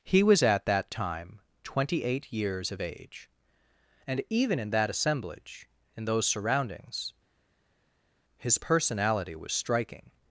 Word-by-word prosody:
He 190 +1 +5
was 210 -3 +8
at 100 -2 +4
that 100 -2 +1
time 90 +4 -7 0.2
twenty 135 +5 -1
eight 130 +2 -3
years 100 -4 -2
of - - -8
age; - - -10 0.8
and 130 +1 -2
even 225 -4 +2
in 105 -2 -5
that 110 -1 +2
assemblage, 150 - -3 0.3
in 110 - -7
those 110 0 +1
surroundings, 115 - -1 1.3
his 120 -3 +4
personality 110 - +1
was 80 - -9
striking. 120 -1 -2
110 Hz, 130 wpm, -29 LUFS, 100-140 Hz, 1.3 s, was